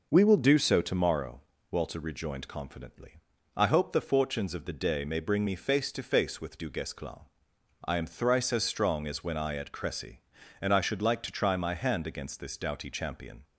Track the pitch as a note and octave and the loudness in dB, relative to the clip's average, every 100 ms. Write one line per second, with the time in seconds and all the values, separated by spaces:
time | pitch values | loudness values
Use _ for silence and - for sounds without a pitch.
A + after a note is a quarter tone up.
0 | _ E3 G#3 G3 B2+ D3 - F#2 - F#2 | _ 6 8 8 8 6 6 2 4 2
1 | F2 D#2 C2 C2+ _ _ _ F2 D#2+ E2+ | 4 2 -2 -12 _ _ _ -2 -2 -4
2 | D#2+ C#2+ D#2+ C#2 - D#2 C#2 C2+ B1+ - | -6 -6 -6 -6 -8 -10 -10 -12 -16 -16
3 | - - _ _ _ - G2+ D#3 - D#3 | -20 -20 _ _ _ 0 4 4 4 -2
4 | - C3+ C3 - F#2+ E2+ C#2+ D2 F2 D2 | 2 2 2 0 -2 -4 -6 -2 0 0
5 | C#2+ E2 E2 G2+ G2+ F#2 - C#3 C3+ - | -2 -4 0 0 0 -2 0 0 0 -10
6 | - B2+ D#2+ - D#2 - D#2+ D2 C#2+ - | 0 0 0 -6 -12 -8 -8 -6 -8 -10
7 | C2+ - - _ _ _ _ _ - F2 | -12 -14 -20 _ _ _ _ _ -4 -2
8 | D#2+ - A#2+ B2+ A#2+ A#2 - - G2+ D#2 | -2 -2 2 2 0 -2 -2 0 0 0
9 | D2+ D2 F2 D#2 D2+ D2 C#2+ - E2 - | -4 -6 -4 -4 -2 -4 -8 -8 -6 -6
10 | - G1+ _ - - - G2 G2 F#2+ G2 | -12 -18 _ -20 -20 -8 2 2 2 0
11 | G#2+ A#2 - - G#2 F#2 F2 E2+ C3 G2 | 0 0 -6 0 0 2 0 -2 -2 -2
12 | D#2+ D2+ C2+ - C#2 - E2+ D2 C#2+ - | -4 -8 -10 -10 -12 -6 -6 -6 -8 -6
13 | D#2+ B1+ A#1+ A1+ - | -8 -8 -14 -16 -20